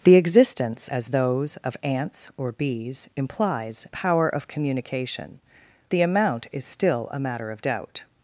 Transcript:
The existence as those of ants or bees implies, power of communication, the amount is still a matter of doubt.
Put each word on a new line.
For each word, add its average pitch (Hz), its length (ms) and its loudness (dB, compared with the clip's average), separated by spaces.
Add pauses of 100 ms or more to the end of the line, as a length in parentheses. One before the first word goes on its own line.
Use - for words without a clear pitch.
The 180 120 12
existence 175 720 4
as 120 220 -4
those 131 480 0
of - 260 -6
ants 139 540 -4
or 127 160 -6
bees 127 640 -6
implies, 135 760 -4
power 165 360 2
of - 200 -4
communication, 131 920 -6 (520)
the 175 100 2
amount 175 500 0
is 135 140 -6
still 127 460 0
a 143 60 -6
matter 120 320 -4
of 107 120 -10
doubt. 117 420 -6 (200)